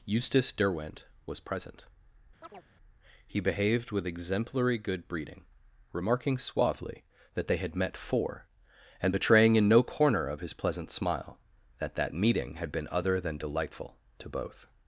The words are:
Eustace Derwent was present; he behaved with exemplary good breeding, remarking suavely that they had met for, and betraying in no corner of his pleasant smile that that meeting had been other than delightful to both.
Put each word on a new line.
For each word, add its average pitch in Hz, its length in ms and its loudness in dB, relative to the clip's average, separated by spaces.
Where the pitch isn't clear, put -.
Eustace 120 460 2
Derwent 87 540 -2
was 76 140 -6
present; - 460 -8
he - 120 -2
behaved 101 520 0
with 98 140 -2
exemplary 101 720 -2
good 95 300 -6
breeding, 85 380 -8
remarking 120 460 0
suavely - 680 -2
that 87 140 -2
they 90 100 2
had 85 180 -6
met 92 220 -2
for, - 500 -2
and 95 120 2
betraying 110 440 6
in 107 120 6
no 113 140 8
corner 110 460 2
of 73 140 -6
his 85 120 -8
pleasant 85 360 -4
smile - 480 -2
that 73 180 -6
that 73 180 -2
meeting 90 420 0
had 80 160 -6
been 78 200 -4
other 92 280 0
than 82 180 -4
delightful 76 600 -6
to - 120 -12
both. - 380 -8